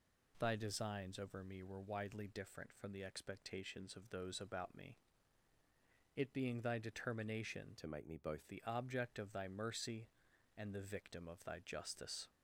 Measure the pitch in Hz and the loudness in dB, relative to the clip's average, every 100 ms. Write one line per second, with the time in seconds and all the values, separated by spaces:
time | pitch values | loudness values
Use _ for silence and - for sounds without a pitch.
0 | _ _ _ - 117 107 107 - 107 104 | _ _ _ 2 4 6 4 2 2 2
1 | 95 95 101 98 95 95 92 98 98 101 | -2 -2 -2 -2 -4 -4 -4 -4 0 2
2 | 101 107 101 101 95 - 95 - 101 98 | 2 0 -2 -2 -4 -6 -8 -6 -4 -2
3 | 95 - - 98 - 95 98 - 95 101 | -2 -2 -4 -4 -2 -2 -2 -4 -6 -8
4 | 98 92 92 90 98 95 90 - 90 - | -4 -2 0 -2 0 0 0 -4 -10 -12
5 | _ _ _ - _ - _ _ - - | _ _ _ -20 _ -20 _ _ -20 -20
6 | - - 135 135 127 120 117 117 110 - | -6 2 2 4 4 4 4 4 2 0
7 | - 113 107 110 110 101 98 104 80 76 | 2 2 2 2 0 -2 -6 -4 -2 -2
8 | 57 80 80 76 - 95 113 117 127 127 | -2 0 0 0 -2 -4 0 0 2 2
9 | 120 - 101 98 95 95 113 - - 113 | 2 0 -2 0 0 2 2 2 0 -2
10 | 113 - - - - - 104 101 98 98 | -6 -16 -20 -20 -14 -4 0 0 0 -2
11 | - 90 85 85 - 82 - 76 - - | -2 -6 -4 -6 -4 -4 -2 -2 -2 -4
12 | - - - _ | -4 -4 -6 _